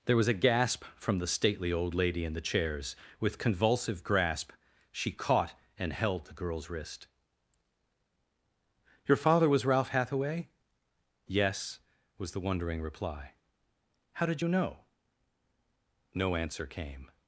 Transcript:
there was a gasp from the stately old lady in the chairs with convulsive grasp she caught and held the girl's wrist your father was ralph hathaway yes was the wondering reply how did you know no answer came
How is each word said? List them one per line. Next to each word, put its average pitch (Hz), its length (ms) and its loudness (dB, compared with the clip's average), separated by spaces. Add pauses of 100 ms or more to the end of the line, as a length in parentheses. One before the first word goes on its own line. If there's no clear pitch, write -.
there 123 120 4
was 110 100 4
a 120 60 2
gasp 117 500 2 (120)
from 98 240 -2
the 87 80 -2
stately 92 440 0
old 85 220 0
lady 87 320 0
in 80 80 -4
the 78 80 -4
chairs 78 540 -2 (240)
with 104 180 -2
convulsive 110 680 0
grasp 87 480 0 (400)
she - 200 -4
caught - 460 0 (200)
and 85 160 -2
held 95 320 -2
the - 80 -20
girl's 82 360 -6
wrist - 380 -10 (2000)
your 139 100 6
father 160 300 6
was 139 180 4
ralph 131 240 2
hathaway 139 600 -2 (760)
yes 98 520 0 (380)
was 90 140 -8
the - 80 -6
wondering 85 420 -2
reply 78 520 -8 (800)
how - 120 0
did 165 180 -2
you 170 80 0
know 170 360 -2 (1300)
no 92 200 0
answer 82 320 -4
came 69 440 -12 (160)